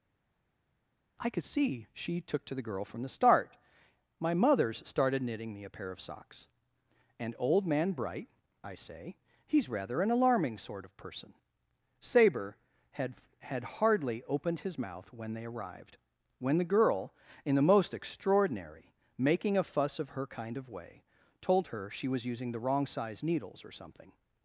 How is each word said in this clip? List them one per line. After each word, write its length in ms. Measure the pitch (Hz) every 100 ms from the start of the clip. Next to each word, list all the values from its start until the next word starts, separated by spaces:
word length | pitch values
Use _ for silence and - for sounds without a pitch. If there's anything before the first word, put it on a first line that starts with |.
| _ _ _ _ _ _ _ _ _ _ _ _
I 100 | 240
could 140 | -
see 420 | - - 269 123 107
she 280 | - - 175
took 240 | - 143
to 100 | -
the 80 | 131
girl 220 | 113 95
from 180 | 101 117
the 60 | 131
start. 480 | - 247 160 92 - _ _ _ _ _ _
My 140 | 165
mother's 480 | 175 254 247 120 110
started 380 | - - 131 131
knitting 300 | 123 110 113
me 120 | 101
a 60 | 98
pair 200 | - 95
of 100 | 92
socks 460 | - 80 - - - _ _ _ _ _ _ _
and 160 | 117 117
old 280 | 127 185 190
man 260 | 147 180
Bright 340 | 147 98 101 233 _ _ _
I 120 | 104
say, 420 | 95 - 80 110 - _ _ _
he's 220 | 302 127
rather 320 | 107 95 127
an 100 | 208
alarming 480 | 240 254 233 143 104
sort 260 | - 101
of 120 | 92 -
person, 380 | 92 - - _ _ _ _ _ _ _
Sabre 580 | - 240 220 127 101 - _ _ _
had 220 | - 131 127 _ _
had 260 | - 131
hardly 580 | 120 - 220 214 135 113 -
opened 340 | 147 175 170
his 160 | 190 165
mouth 360 | 104 90 -
when 200 | 117 110
they 120 | 113
arrived 520 | 117 117 95 92 90 - _ _ _ _
when 180 | 127 165
the 80 |
girl, 480 | 170 202 202 98 107 _ - -
in 100 | 147
the 60 | 139
most 320 | 151 202 170
extraordinary, 1000 | 101 - - 196 196 196 107 80 82 _ _ _ -
making 400 | 135 170 208 196
a 40 |
fuss 360 | - - 143 -
of 120 | 143
her 140 | -
kind 320 | 135 - 113 123
of 140 | 127
way, 320 | 95 85 - _ _ _ _
told 240 | - 185 175
her 240 | 110 98
she 180 | - 135
was 160 | 131
using 260 | 123 120 127
the 80 | 113
wrong 280 | 123 139 139
size 360 | - 113 107
needles 400 | 151 165 101 -
or 80 | 101
something. 420 | - 85 - 95 _ _ _